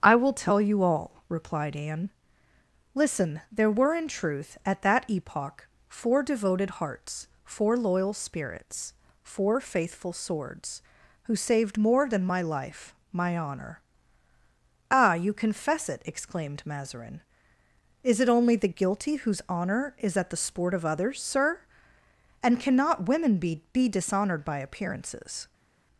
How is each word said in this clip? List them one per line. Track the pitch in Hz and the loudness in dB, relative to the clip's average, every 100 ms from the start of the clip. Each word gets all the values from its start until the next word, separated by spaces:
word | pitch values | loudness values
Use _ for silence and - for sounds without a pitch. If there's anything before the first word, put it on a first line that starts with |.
"I | 202 | 8
will | 233 269 | 8 4
tell | - - 202 | 0 2 4
you | 208 208 | 4 2
all," | 180 156 165 - _ | 4 2 -2 -18 _
replied | 165 - 156 147 | -8 -4 -4 -4
Anne. | 147 151 156 196 _ _ _ _ _ _ _ _ | -6 -6 -6 -8 _ _ _ _ _ _ _ _
"Listen: | 269 294 - 175 147 - | 2 2 2 -2 -2 -8
there | 214 214 | 2 2
were | 208 277 | 4 4
in | 330 320 | 2 -4
truth, | - 165 143 160 - | -4 -4 -4 -8 -6
at | 196 190 | -4 0
that | 196 240 - | 2 2 2
epoch, | 190 - 151 143 - - _ _ | -4 -4 -8 -8 -12 -20 _ _
four | - 233 269 | -4 2 2
devoted | 277 262 196 185 196 | 2 0 0 0 -2
hearts, | - 151 120 - - - _ | -4 -8 -8 -12 -14 -14 _
four | - - 214 247 | -20 -2 0 2
loyal | 220 185 190 | 2 2 0
spirits, | 208 - 170 131 80 _ - - _ _ _ | -4 -8 -6 -8 -10 _ -12 -12 _ _ _
four | - - 196 240 | -14 -2 0 0
faithful | - 190 170 - 180 | -2 -4 -4 -6 -10
swords, | 170 - 160 135 - - - _ _ _ _ | -10 -6 -6 -6 -12 -14 -14 _ _ _ _
who | - | -4
saved | 214 - 226 220 214 | -4 2 2 2 0
more | 214 254 277 | 2 2 2
than | 214 | 0
my | 180 180 | 0 -2
life, | 170 147 135 - - _ _ | -2 -4 -8 -14 -20 _ _
my | 175 175 170 | -4 -2 -2
honor," | 151 135 127 - _ _ _ _ _ _ _ _ _ _ _ | -6 -8 -14 -16 _ _ _ _ _ _ _ _ _ _ _
"Ah! | 269 226 | 6 6
you | 170 185 | 4 -2
confess | 202 220 208 - 320 - | 0 -2 0 -2 -2 -2
it!" | 131 | -6
exclaimed | - - - 180 147 143 | -8 -12 -8 -8 -6 -10
Mazarin. | 147 143 135 120 117 143 _ _ _ _ _ _ _ _ | -8 -10 -10 -12 -14 -16 _ _ _ _ _ _ _ _
"Is | 254 220 | 2 4
it | 247 | 6
only | 240 240 | 6 6
the | 233 196 | 4 2
guilty | - 185 202 - | 0 0 0 -2
whose | 294 226 190 - | -2 0 -2 -4
honor | 175 180 220 277 _ | -4 -2 -2 -4 _
is | 208 | -2
at | 180 175 | -2 -2
the | 160 | -4
sport | - - 175 | -6 -2 -2
of | 185 | 0
others, | 165 156 208 285 | -2 -2 -2 -4
sir? | - 269 285 359 _ _ _ _ _ _ _ _ | -4 0 0 -2 _ _ _ _ _ _ _ _
and | 240 240 | 2 2
cannot | - 254 294 - 185 | 4 4 4 0 2
women | 302 311 190 | 2 4 2
be | 170 160 _ | 0 -4 _
be | 254 254 | 0 2
dishonored | 190 - 196 202 165 | 0 -2 -2 0 -2
by | 143 143 | -4 -6
appearances? | 135 - 185 - - - - - - _ _ _ _ | -8 -8 -8 -8 -10 -14 -14 -14 -14 _ _ _ _